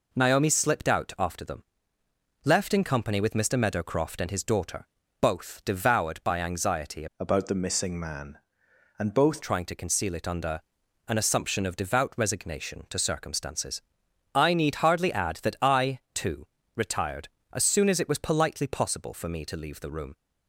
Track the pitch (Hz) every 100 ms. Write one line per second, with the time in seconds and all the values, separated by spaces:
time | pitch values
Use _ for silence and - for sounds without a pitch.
0 | _ 123 127 135 151 - - 143 - 98
1 | - - 90 - - 62 _ _ _ _
2 | _ _ _ _ 135 175 - 196 185 127
3 | 110 101 107 110 107 127 107 92 - 85
4 | 82 - 87 95 - 107 85 - - _
5 | _ _ 127 90 - - - 95 123 117
6 | 82 80 - 87 87 87 101 85 73 -
7 | 76 _ 87 98 95 98 92 - 95 87
8 | 82 73 73 73 _ _ _ _ _ -
9 | 104 101 147 151 - 95 87 - 107 -
10 | 104 85 90 87 82 78 _ _ _ _
11 | - 110 - 123 - - 95 87 95 123
12 | 135 - 107 101 - 73 - - - 95
13 | - 78 73 71 71 71 67 - _ _
14 | _ _ _ 139 160 175 151 - 160 170
15 | 180 104 85 - 110 - 131 131 131 131
16 | _ - 95 71 76 _ _ - 110 -
17 | 80 71 - _ _ - - - 202 175
18 | - 147 - 156 160 - 143 - 104 -
19 | - - 85 85 76 82 76 73 76 78
20 | 69 - _ _